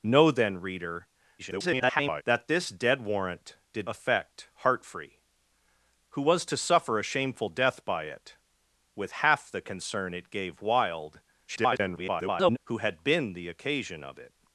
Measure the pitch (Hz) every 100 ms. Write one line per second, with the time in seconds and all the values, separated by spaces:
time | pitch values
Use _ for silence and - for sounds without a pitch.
0 | 107 135 160 127 107 92 95 92 85 87
1 | - _ _ _ - 92 180 131 127 151
2 | 143 76 - 120 - 165 175 92 120 135
3 | 104 101 92 87 - - _ 113 101 110
4 | - 107 - - - _ 127 123 - 90
5 | 71 _ _ _ _ _ _ _ _ _
6 | _ - 139 175 - 139 - 170 - 110
7 | 98 131 135 - 104 82 127 - - 87
8 | 78 67 - _ _ _ _ _ _ -
9 | 95 - 151 147 - 98 - 95 - 104
10 | 92 87 - 101 92 76 104 123 101 85
11 | 76 - _ _ - - 113 120 95 85
12 | 92 87 92 95 185 117 - 113 107 85
13 | 139 165 120 87 87 85 135 143 101 82
14 | 69 - 62 _ _